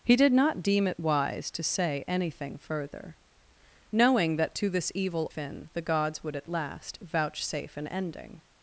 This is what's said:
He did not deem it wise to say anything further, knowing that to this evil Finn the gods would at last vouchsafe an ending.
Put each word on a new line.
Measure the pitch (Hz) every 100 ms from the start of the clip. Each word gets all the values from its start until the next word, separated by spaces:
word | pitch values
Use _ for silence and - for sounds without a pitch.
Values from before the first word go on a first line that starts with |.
He | -
did | 240 277
not | 254 294 -
deem | 185 202 196
it | -
wise | 160 147 139 - -
to | -
say | 151 - 175 143 -
anything | 180 175 - 139 143
further, | - 156 143 - - - _ _ _ _ - - _
knowing | 214 247 247 165 156
that | 160
to | - 202
this | 180 -
evil | 202 190 170 160
Finn | - 143 - 156
the | 170
gods | 165 156 151 156
would | 156
at | 143 -
last | 170 147 - - -
vouchsafe | 160 165 156 - - 151 143 -
an | 151
ending. | 190 185 - 58 - _ _